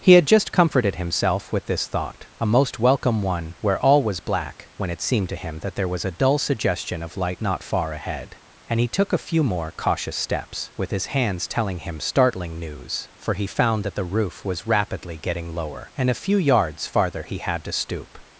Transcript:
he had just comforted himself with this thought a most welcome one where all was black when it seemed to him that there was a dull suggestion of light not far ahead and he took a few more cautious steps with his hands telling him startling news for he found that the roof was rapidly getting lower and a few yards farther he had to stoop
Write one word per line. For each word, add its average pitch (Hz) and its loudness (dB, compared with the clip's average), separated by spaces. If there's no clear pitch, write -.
he 185 10
had 175 10
just - 4
comforted 123 4
himself 90 0
with 104 -2
this 92 -2
thought - -6
a 113 0
most 120 2
welcome 120 4
one 85 -2
where 98 2
all 139 6
was 104 -2
black - -6
when 95 -4
it 87 -4
seemed 98 0
to 95 -4
him 80 -8
that 95 -8
there 95 -2
was 90 -4
a 92 -4
dull 139 2
suggestion 95 -2
of 85 -10
light 92 -4
not 101 -2
far 82 -2
ahead 76 -8
and 113 2
he 120 2
took 190 0
a - -2
few 160 2
more 87 0
cautious - -2
steps - -6
with 95 -2
his 98 -2
hands 104 -2
telling 98 -2
him 80 -6
startling 90 0
news 76 -10
for - -4
he 95 -2
found 113 0
that 95 -4
the 98 -2
roof 92 -2
was 95 -4
rapidly 98 0
getting 85 -6
lower 78 -6
and 127 2
a - -4
few 202 2
yards 117 2
farther 90 0
he 95 -6
had 85 -4
to 90 -6
stoop - -8